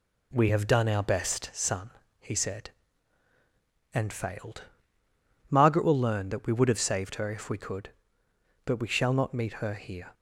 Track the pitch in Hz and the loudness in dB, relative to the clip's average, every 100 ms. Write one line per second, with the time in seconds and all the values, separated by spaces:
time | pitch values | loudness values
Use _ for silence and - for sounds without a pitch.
0 | _ _ _ 127 110 104 104 120 113 104 | _ _ _ 2 2 2 2 2 2 0
1 | 101 95 - - - - - 98 107 - | 0 -2 -2 -6 -8 -6 -4 -4 -6 -20
2 | _ _ - 110 - 104 - _ _ _ | _ _ -8 -4 -4 -6 -14 _ _ _
3 | _ _ _ _ _ _ _ _ _ - | _ _ _ _ _ _ _ _ _ -4
4 | 107 - 92 90 110 - - _ _ _ | -4 -6 -8 -8 -14 -16 -18 _ _ _
5 | _ _ _ _ _ 139 151 151 170 139 | _ _ _ _ _ 6 8 6 4 4
6 | 123 104 95 104 - 113 127 110 - 101 | 2 0 -2 -4 -2 4 4 4 0 -2
7 | 95 - 104 107 - 107 - 98 - _ | -2 -6 -6 -6 -6 -6 -6 -8 -8 _
8 | _ _ _ _ _ _ - 120 113 - | _ _ _ _ _ _ -4 -2 0 0
9 | 127 131 131 123 113 - 110 101 - 92 | 2 2 0 -2 -4 -4 -6 -6 -10 -12
10 | - _ | -12 _